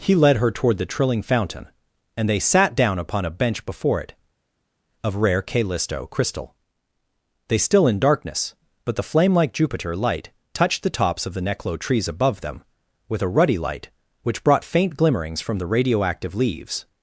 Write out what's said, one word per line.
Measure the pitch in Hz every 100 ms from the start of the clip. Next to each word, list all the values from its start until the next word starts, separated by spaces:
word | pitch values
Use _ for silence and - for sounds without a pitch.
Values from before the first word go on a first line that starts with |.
He | -
led | 190 147 123
her | 120
toward | - 123 95
the | 92
trilling | - 131 117
fountain | - 123 90 67 - _ _ _ _ -
and | 107
they | 104
sat | - 185 196
down | 117 113 92
upon | 85 104
a | 87 85
bench | 120 110
before | - - 151 95
it, | - _ _ _ _ _ _ _ _ _
of | 110 101
rare | 107 92
Callisto | - 120 101 90 - 71 64
crystal. | - 127 - - _ _ _ _ _ _ _ _ _ _
They | 113
still | - 202 147
in | 101
darkness, | 135 151 80 - - _ _ _ -
but | 117
the |
flame | - 151 190
like | 180 151
Jupiter | - 156 87 85 90
light | 117 80 - _ _
touched | - 180 -
the | 190 -
tops | 95 85 -
of |
the | 92
neklo | 92 101 101 85
trees | - 123 90
above | 82 131 107
them | 76 67 _ _ _ _ _
with | 107
a | 92
ruddy | 110 170 95
light | 71 71 - _ _ _
which | 120 110
brought | - 143
faint | - 170 190 143
glimmerings | 160 110 80 82
from | - 101
the | 87
radioactive | 113 131 107 95 85 90 95
leaves. | 127 80 - - - _